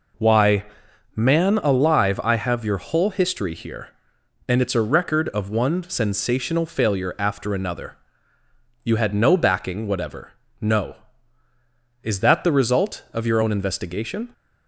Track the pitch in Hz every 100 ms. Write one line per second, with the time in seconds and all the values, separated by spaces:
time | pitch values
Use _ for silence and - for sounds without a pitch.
0 | _ _ 110 110 104 104 - - - _
1 | _ - 117 151 185 214 147 127 156 143
2 | 98 98 113 117 123 120 110 98 - 165
3 | 196 - 175 - 92 85 - 60 - _
4 | _ _ _ _ - 123 127 120 107 151
5 | 175 156 160 104 98 110 127 180 170 -
6 | 107 98 - 127 - 165 165 - 113 98
7 | 92 - 101 - 107 98 95 85 71 -
8 | _ _ _ _ _ _ _ _ - 110
9 | 107 104 117 180 117 92 - 92 107 95
10 | 78 69 - _ _ _ 104 110 73 -
11 | _ _ _ _ _ _ _ _ _ _
12 | 117 98 113 165 180 143 117 123 208 -
13 | - 117 113 113 110 101 95 - 87 90
14 | 117 202 240 - _ _